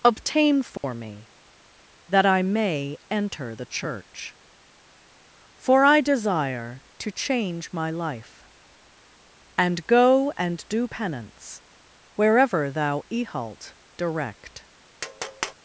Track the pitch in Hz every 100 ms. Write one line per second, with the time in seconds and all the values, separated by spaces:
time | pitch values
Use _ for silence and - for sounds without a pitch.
0 | 240 226 - 311 302 277 - - 135 117
1 | 113 104 113 _ - _ _ _ _ _
2 | - 190 196 185 185 214 214 147 139 147
3 | _ 214 202 - 123 113 123 - 160 113
4 | - - - - _ _ _ _ _ _
5 | _ _ _ _ _ _ - 262 277 302
6 | 285 269 208 170 135 127 117 131 - _
7 | 214 - - 247 196 170 - 175 160 165
8 | 165 120 - - - _ _ _ _ _
9 | _ _ _ _ _ - 180 175 - 240
10 | 247 262 277 - 180 170 - 220 240 -
11 | 202 135 104 - - - _ _ _ _
12 | _ - 214 226 269 170 143 143 147 143
13 | - 233 240 147 113 95 - - _ -
14 | 175 160 127 - - - - _ _ _
15 | - - 523 - - -